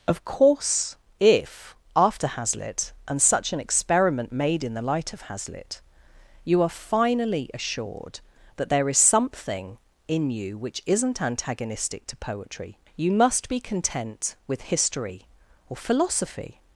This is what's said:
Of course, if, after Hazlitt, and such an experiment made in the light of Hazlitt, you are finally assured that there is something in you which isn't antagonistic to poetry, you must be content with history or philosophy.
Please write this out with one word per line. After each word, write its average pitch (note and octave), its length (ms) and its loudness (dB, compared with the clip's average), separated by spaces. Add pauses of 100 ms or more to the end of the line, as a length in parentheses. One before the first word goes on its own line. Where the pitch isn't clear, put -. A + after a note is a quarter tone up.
Of - 180 0
course, - 680 4 (240)
if, F#3+ 560 4 (200)
after F3+ 320 4
Hazlitt, A2 680 -6 (140)
and C#3+ 140 -2
such - 320 2
an E3 60 -2
experiment E3 720 2
made D3 320 0
in A#2 100 -4
the A2+ 80 -4
light D3 320 -2
of G3+ 100 -16
Hazlitt, - 580 -12 (640)
you F3 160 4
are E3+ 80 4
finally A3+ 840 0
assured - 680 -8 (360)
that C3+ 120 -4
there C#3+ 200 4
is C#3 80 2
something G#2+ 800 2 (300)
in D#3+ 240 2
you G#2 260 -4
which A#2 280 -8
isn't B3 360 0
antagonistic A#2 840 -4
to - 100 -14
poetry, G2 600 -10 (200)
you E3 140 0
must A#3 380 2
be B3+ 120 -2
content C3 760 -4 (120)
with - 140 -2
history A2 680 -4 (420)
or C3 60 -8
philosophy. - 880 -2 (140)